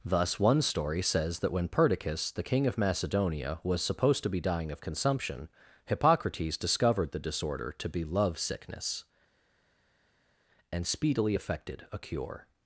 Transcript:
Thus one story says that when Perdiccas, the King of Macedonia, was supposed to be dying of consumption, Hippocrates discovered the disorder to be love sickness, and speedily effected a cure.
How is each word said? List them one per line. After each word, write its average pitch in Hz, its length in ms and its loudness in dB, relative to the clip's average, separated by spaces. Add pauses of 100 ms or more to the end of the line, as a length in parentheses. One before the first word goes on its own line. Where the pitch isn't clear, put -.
Thus 87 360 2
one 123 220 6
story 80 400 0
says 82 380 0
that - 120 0
when 87 160 0
Perdiccas, 92 640 2
the - 120 -6
King 135 220 0
of 120 120 0
Macedonia, 87 840 0
was 90 200 0
supposed - 400 2
to 104 60 0
be 92 120 0
dying 82 300 -2
of 73 100 -8
consumption, 80 680 -2 (380)
Hippocrates 104 720 2
discovered 98 540 2
the 78 80 -6
disorder 71 580 -4
to - 120 -6
be 85 140 -4
love 85 360 0
sickness, - 640 -6 (1700)
and 87 140 -2
speedily 117 500 2
effected - 600 -4
a 101 60 -8
cure. - 500 -8 (180)